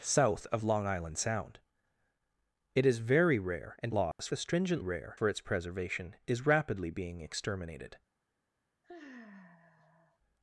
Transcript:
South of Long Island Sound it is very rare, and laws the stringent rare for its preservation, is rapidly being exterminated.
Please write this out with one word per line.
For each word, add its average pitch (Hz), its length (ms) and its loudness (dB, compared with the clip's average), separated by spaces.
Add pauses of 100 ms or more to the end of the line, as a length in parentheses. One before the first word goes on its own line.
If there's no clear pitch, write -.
South - 500 4
of 110 120 0
Long 107 220 4
Island 85 320 -2
Sound - 420 -2 (1120)
it 131 120 4
is 123 140 6
very 135 380 4
rare, 90 420 -4
and 117 120 -4
laws 95 380 0
the 143 80 -2
stringent 170 480 0
rare 90 380 -4
for 107 140 2
its - 120 -2
preservation, 90 760 -4 (100)
is 123 180 -2
rapidly 113 460 2
being 87 300 -6
exterminated. 82 760 -8 (2500)